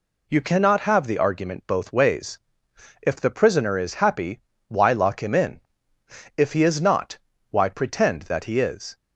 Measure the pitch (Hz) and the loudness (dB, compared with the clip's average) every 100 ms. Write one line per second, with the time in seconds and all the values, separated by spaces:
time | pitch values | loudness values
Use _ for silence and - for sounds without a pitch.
0 | _ _ _ 147 - 180 196 202 - 180 | _ _ _ -2 0 2 2 2 2 0
1 | 127 104 98 92 92 92 - 92 - 113 | 0 0 0 -2 -8 -10 -2 -2 0 2
2 | 135 80 - - _ _ _ _ - _ | 2 2 -8 -18 _ _ _ _ -20 _
3 | - 135 123 - 220 170 110 95 90 - | -4 -2 -4 2 2 4 0 -2 -4 0
4 | 208 - 87 107 _ _ _ 101 104 117 | 0 0 -8 -8 _ _ _ 2 2 4
5 | 95 - 107 147 120 - _ _ _ _ | 0 0 -2 -2 -2 -8 _ _ _ _
6 | _ - - - 139 156 160 151 185 151 | _ -20 -12 -2 0 2 2 2 0 0
7 | - - _ _ _ 104 98 - 127 - | -4 -20 _ _ _ 0 0 -2 -6 0
8 | 208 82 - 82 - 117 107 - - - | 0 0 -6 -6 -2 -2 -2 -4 -16 -20
9 | _ | _